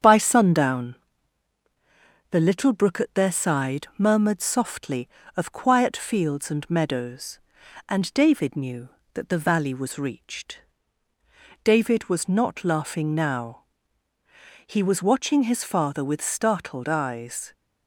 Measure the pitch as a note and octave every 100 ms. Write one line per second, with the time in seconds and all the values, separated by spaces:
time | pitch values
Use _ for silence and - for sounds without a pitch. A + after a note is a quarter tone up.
0 | A3 G#3+ - A#3+ G3 D#3+ C3+ B2+ A#2+ B2
1 | _ _ _ _ _ _ _ _ _ _
2 | _ _ _ F3+ D#3+ F#3 C#4 G#3+ G3+ -
3 | - - F#3+ - F#3 C#3+ C3 C#3 - -
4 | G#3 G#3+ G#3 G#3 - - - - - C3
5 | B2 _ - - - - B3+ B3+ B3 -
6 | - G#3+ D#3+ C#3+ - D3 - E3+ D3+ B2+
7 | B2 B2 - - _ _ - - - G3+
8 | F#3 - D#4 C#4+ C#3 D#3 C3 B2 B2+ _
9 | _ - - F3 D#3 E3 C#3+ B2+ C3 -
10 | C#3 - _ - - - _ _ _ _
11 | _ _ _ _ - - - A3+ A3 A3+
12 | - F3 - G3 B3 - F3+ D#3 D3 E3
13 | D#3 D#3 D3+ B2+ A#2 A2+ _ _ _ _
14 | _ _ _ _ - - _ G#3+ F#3+ F#3+
15 | F#3 C4 - D4 A#3 A#3+ - F#3 D3 C#3+
16 | C#3 D3+ - - A3 G3 - C3 B2 D#3
17 | C3+ A#2 A#2+ - - _ _ _